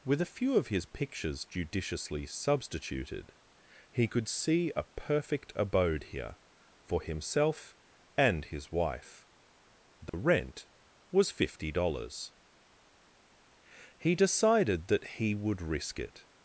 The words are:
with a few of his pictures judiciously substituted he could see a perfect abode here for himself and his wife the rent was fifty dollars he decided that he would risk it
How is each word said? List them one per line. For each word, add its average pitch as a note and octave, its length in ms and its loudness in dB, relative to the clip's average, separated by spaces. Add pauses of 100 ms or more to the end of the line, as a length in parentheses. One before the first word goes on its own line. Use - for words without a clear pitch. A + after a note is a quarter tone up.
with C#3 180 2
a F3 100 -2
few C4 260 0
of D3 100 2
his F#2+ 200 0
pictures - 580 -6
judiciously E2+ 800 -4
substituted - 1080 -4 (600)
he A#2 140 2
could A2+ 220 -2
see E3+ 460 0
a D3+ 80 -2
perfect - 720 -4
abode F2+ 500 2
here - 340 -10 (420)
for E2+ 200 -2
himself D3 760 -2 (400)
and E2+ 300 2
his - 260 -10
wife D#2+ 560 -2 (760)
the - 160 -8
rent F#2+ 520 0 (420)
was G3 180 4
fifty - 440 -2
dollars D2 600 -2 (1700)
he E3+ 160 4
decided F3+ 760 4
that - 180 2 (120)
he A2 160 2
would G#2 260 0
risk D#2+ 380 -4
it - 280 -10 (180)